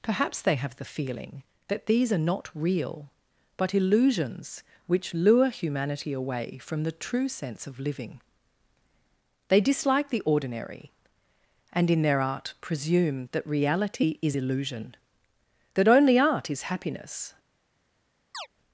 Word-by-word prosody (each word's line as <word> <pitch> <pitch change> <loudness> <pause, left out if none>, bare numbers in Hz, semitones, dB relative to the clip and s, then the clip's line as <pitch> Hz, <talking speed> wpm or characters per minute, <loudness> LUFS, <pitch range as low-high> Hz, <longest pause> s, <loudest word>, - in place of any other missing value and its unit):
Perhaps 240 +5 -1
they - - +3
have 135 -1 -6
the - - -10
feeling 135 -1 -8 0.2
that 200 - -4
these 230 +2 +3
are 210 - +3
not 170 +4 -2
real, 160 -2 -3 0.5
but 185 +1 -1
illusions 210 +7 +1 0.2
which 180 0 -1
lure 220 +10 +6
humanity 145 - -4
away 130 -3 -5
from 155 +5 -5
the 160 - -2
true 245 - -3
sense 135 - -8
of 135 -2 -13
living. 145 +1 -7 1.3
They 195 +2 +7
dislike 280 +2 +2
the 235 -6 -1
ordinary, 135 -8 -3 0.8
and 175 0 +2
in 165 -2 +4
their 145 -3 +3
art 135 0 -4
presume 155 -5 0
that - - -3
reality 155 +4 0
is 150 -3 0
illusion, 130 -3 -4 0.8
that 195 +2 +3
only 255 +2 +9
art 280 - +3
is 145 -2 -4
happiness. 185 0 -7
160 Hz, 130 wpm, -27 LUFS, 140-210 Hz, 1.3 s, only